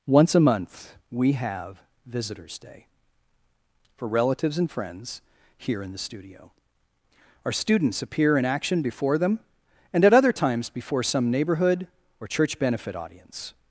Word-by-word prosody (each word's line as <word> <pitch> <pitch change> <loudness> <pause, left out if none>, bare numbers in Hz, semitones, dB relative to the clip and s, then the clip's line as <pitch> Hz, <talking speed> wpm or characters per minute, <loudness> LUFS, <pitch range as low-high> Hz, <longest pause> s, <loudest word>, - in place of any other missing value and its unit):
Once 145 +5 +6
a 180 - +7
month 115 - +1 0.2
we 125 +3 +2
have 100 -7 -7 0.2
Visitors' 110 -8 -8
Day, - - -22 1.1
for 120 - -8
relatives 130 +8 0
and 175 -2 0
friends, 95 +1 -9 0.3
here 110 -6 -5
in 95 - -11
the 95 - -14
studio. 95 -4 -12 0.9
Our - - -2
students 220 0 +1
appear 150 -1 +2
in 135 - +2
action 145 +7 -1
before 140 +3 -1
them, 195 +6 0 0.5
and 175 0 +2
at 200 - +9
other 255 +1 +8
times 130 - -2
before 125 +1 -4
some 120 +1 +1
neighborhood 175 +7 +1 0.3
or - - -12
church 155 -2 -1
benefit 120 -8 -3
audience. 85 +2 -12
130 Hz, 145 wpm, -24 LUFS, 110-155 Hz, 1.1 s, at